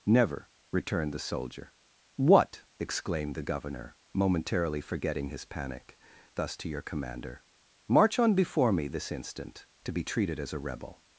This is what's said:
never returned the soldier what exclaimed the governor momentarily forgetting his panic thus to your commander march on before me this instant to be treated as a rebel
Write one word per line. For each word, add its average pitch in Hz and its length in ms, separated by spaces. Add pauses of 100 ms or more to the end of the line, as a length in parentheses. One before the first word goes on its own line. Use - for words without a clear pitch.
never 104 440 (220)
returned 85 420
the 73 60
soldier - 540 (420)
what - 480 (160)
exclaimed 76 560
the 78 80
governor 71 520 (180)
momentarily 87 680
forgetting 76 480
his 71 160
panic 65 540 (360)
thus 78 220
to - 120
your 73 140
commander 62 640 (420)
march 170 320
on 226 160
before 147 380
me 76 160
this 78 220
instant - 560 (180)
to 92 80
be 82 100
treated 82 380
as 69 120
a 76 60
rebel - 460 (140)